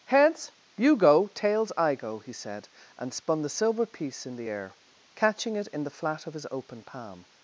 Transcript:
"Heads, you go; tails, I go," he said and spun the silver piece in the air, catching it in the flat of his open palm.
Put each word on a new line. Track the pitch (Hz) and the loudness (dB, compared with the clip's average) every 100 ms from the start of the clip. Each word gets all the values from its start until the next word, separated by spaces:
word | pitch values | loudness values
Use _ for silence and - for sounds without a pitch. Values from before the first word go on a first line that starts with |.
"Heads, | - 269 294 320 - _ _ - | 4 6 6 2 -14 _ _ 2
you | 269 | 4
go; | 269 165 156 202 | 8 8 8 4
tails, | - 208 214 220 - | -2 0 0 -2 0
I | 160 | 0
go," | 131 110 110 | 0 -4 -8
he | 123 | -10
said | 117 110 104 - - - - | -12 -10 -10 -12 -20 -20 -10
and | 127 | -10
spun | - - 156 | -6 -2 -2
the | 147 | -2
silver | - 220 220 | 0 0 0
piece | 226 - 147 - | -4 -4 -8 -8
in | 131 | -10
the | 123 113 | -8 -6
air, | 104 95 - _ _ _ | -6 -8 -14 _ _ _
catching | - 214 208 233 214 | -2 -2 0 -6 -6
it | 208 | -6
in | 151 | -6
the | 143 | -8
flat | - 160 156 160 | -4 -4 -4 -8
of | |
his | 151 143 | -12 -8
open | 135 - 117 | -10 -10 -18
palm. | 104 135 110 92 95 _ | -16 -14 -14 -16 -20 _